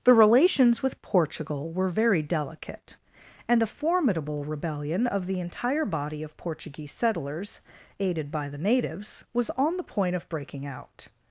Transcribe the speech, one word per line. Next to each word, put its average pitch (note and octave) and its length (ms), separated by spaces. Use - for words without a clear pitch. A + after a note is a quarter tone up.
The B3 120
relations A#3+ 640
with C4 220
Portugal D3 680
were F#3 180
very F#3 340
delicate; - 720
and A#3+ 140
a A3 60
formidable F3 760
rebellion D3+ 640
of F#3+ 220
the F#3 120
entire B3+ 460
body D3+ 380
of D3+ 140
Portuguese D3+ 540
settlers, F3+ 720
aided E3 320
by D3 180
the C#3+ 80
natives, F#3 760
was A#3+ 200
on D#4+ 260
the F4+ 60
point F3+ 320
of F3+ 120
breaking C#3+ 380
out. C3 440